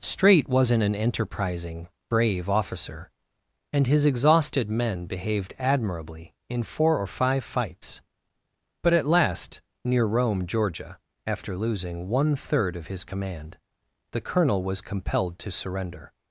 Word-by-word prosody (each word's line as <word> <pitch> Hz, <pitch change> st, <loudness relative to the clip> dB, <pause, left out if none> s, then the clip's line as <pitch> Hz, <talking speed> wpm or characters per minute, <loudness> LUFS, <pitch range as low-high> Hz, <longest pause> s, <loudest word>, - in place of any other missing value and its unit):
Streight 190 Hz, -8 st, +6 dB
wasn't 125 Hz, -3 st, +4 dB
an 105 Hz, 0 st, +1 dB
enterprising, 90 Hz, -6 st, -3 dB, 0.2 s
brave 110 Hz, -6 st, +1 dB
officer, 105 Hz, 0 st, -2 dB, 0.6 s
and 140 Hz, -2 st, +3 dB
his 150 Hz, +2 st, +4 dB
exhausted 145 Hz, -2 st, +4 dB
men 110 Hz, -6 st, -2 dB
behaved 95 Hz, +1 st, -4 dB
admirably 85 Hz, -, -2 dB
in 120 Hz, -1 st, -2 dB
four 160 Hz, +6 st, +2 dB
or 100 Hz, -, -3 dB
five 130 Hz, +5 st, 0 dB
fights; -, -, -4 dB, 0.8 s
but 170 Hz, +1 st, +4 dB
at 170 Hz, -4 st, +4 dB
last, 155 Hz, -, +2 dB, 0.2 s
near 125 Hz, -1 st, +2 dB
Rome, 110 Hz, -4 st, +1 dB
Georgia, 100 Hz, -1 st, -3 dB, 0.3 s
after 90 Hz, -, -4 dB
losing 90 Hz, -5 st, -3 dB
one 145 Hz, +6 st, +2 dB
third 95 Hz, -9 st, -1 dB
of 85 Hz, -2 st, -9 dB
his 95 Hz, -1 st, -3 dB
command, 95 Hz, -5 st, -7 dB, 0.5 s
the -, -, -3 dB
colonel 140 Hz, -, +1 dB
was 95 Hz, +1 st, 0 dB
compelled 90 Hz, -1 st, -3 dB
to 105 Hz, -, -7 dB
surrender. 90 Hz, 0 st, -4 dB
105 Hz, 130 wpm, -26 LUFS, 90-130 Hz, 0.8 s, Streight